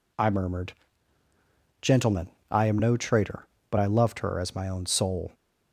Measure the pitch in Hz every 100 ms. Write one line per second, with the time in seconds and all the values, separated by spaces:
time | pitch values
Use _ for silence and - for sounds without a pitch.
0 | _ - 110 101 92 90 90 - _ _
1 | _ _ _ _ _ _ _ _ - 131
2 | 117 95 87 _ _ 107 110 107 113 120
3 | - 113 98 - - _ _ 104 101 107
4 | 117 - 95 90 90 95 95 92 90 -
5 | 95 92 87 _ _ _ _